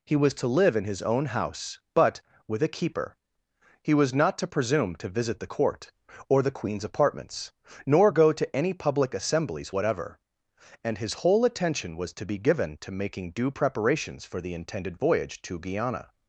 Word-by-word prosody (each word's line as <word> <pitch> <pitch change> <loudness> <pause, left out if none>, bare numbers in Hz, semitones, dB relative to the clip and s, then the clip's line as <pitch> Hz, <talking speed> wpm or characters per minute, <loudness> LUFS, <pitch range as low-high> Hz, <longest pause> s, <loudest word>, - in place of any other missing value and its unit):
He 155 - 0
was 145 -2 +4
to 130 - -2
live 135 +4 +5
in 105 -3 0
his 100 -3 -5
own 125 +7 +1
house, - - -4
but, - - +5 0.3
with 110 +4 -2
a 155 - 0
keeper; 165 -3 -4 0.7
he 155 - +2
was 145 -3 +4
not 155 +7 +4
to 185 - -2
presume 140 - +1
to 110 +6 -8
visit 115 0 -3
the - - -10
Court, - - -1 0.4
or 135 0 +6
the 135 0 -2
Queen's 105 +1 -5
apartments, - - -1 0.3
nor 170 +10 +8
go 160 -5 +7
to 155 0 -3
any 185 +1 0
public 140 -3 0
assemblies 145 - -2
whatever, - - -2 0.6
and 115 -2 -3
his 110 -3 -5
whole 205 +7 +5
attention 170 - -1
was 90 -1 -6
to - - -9
be 105 -2 -5
given 75 -5 +1
to - - -12
making 95 -2 -6
due 125 +8 -2
preparations - - 0
for 90 - -7
the 90 0 -7
intended 85 +1 -8
voyage - - 0
to 90 -3 -8
Guiana. 105 +7 -4
125 Hz, 185 wpm, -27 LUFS, 95-155 Hz, 0.7 s, nor